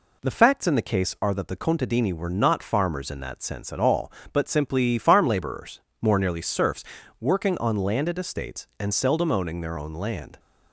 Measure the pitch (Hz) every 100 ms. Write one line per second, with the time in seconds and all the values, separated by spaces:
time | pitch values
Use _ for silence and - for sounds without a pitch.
0 | _ _ 131 - 226 185 180 135 - 98
1 | 92 - 104 98 90 92 - 165 113 117
2 | 107 82 85 92 139 170 - 107 92 71
3 | 67 71 65 - - 62 - 71 123 80
4 | 53 - - 143 - 156 143 131 123 120
5 | - 196 151 101 73 55 - - _ _
6 | 110 98 95 85 - - 131 - - -
7 | - _ 120 190 196 175 117 107 95 113
8 | 160 175 180 - 60 - - _ 101 -
9 | 127 156 170 107 87 85 82 82 76 80
10 | 104 95 67 - _ _ _